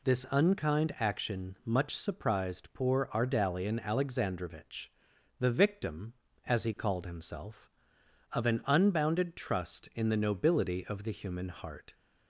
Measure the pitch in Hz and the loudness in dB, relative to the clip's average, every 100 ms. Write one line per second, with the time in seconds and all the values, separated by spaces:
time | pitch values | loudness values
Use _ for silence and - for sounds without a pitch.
0 | - 127 - 139 165 196 151 151 156 - | 2 0 2 4 4 4 2 2 0 0
1 | 110 - - 95 92 95 113 120 139 - | -2 0 -4 -4 -6 -8 0 0 0 -2
2 | - - 127 98 92 90 - - 127 131 | -4 -2 0 0 -2 -6 -12 -2 0 2
3 | - 110 127 127 95 90 98 113 104 117 | 0 0 2 2 2 0 -2 -2 0 0
4 | 139 127 98 90 87 82 - - - _ | 0 0 0 -2 -6 -8 -14 -14 -14 _
5 | _ _ _ _ 123 120 208 - 87 78 | _ _ _ _ 0 4 2 2 -6 -6
6 | 110 - _ _ - 120 117 - 110 90 | -10 -14 _ _ 0 2 2 0 0 0
7 | 90 85 - 80 92 - - _ _ _ | -4 -8 -8 -8 -10 -14 -20 _ _ _
8 | _ _ _ 127 117 113 - 151 202 170 | _ _ _ 0 2 0 2 4 4 4
9 | 151 165 180 - - 98 87 - - - | 2 0 -2 -6 -2 -2 -2 -8 -10 -2
10 | 113 107 107 95 156 165 92 90 90 101 | 2 2 2 2 2 2 0 -2 -4 -6
11 | 104 104 98 90 90 - 82 73 - _ | -4 -6 -6 -4 -6 -8 -10 -12 -16 _
12 | _ _ | _ _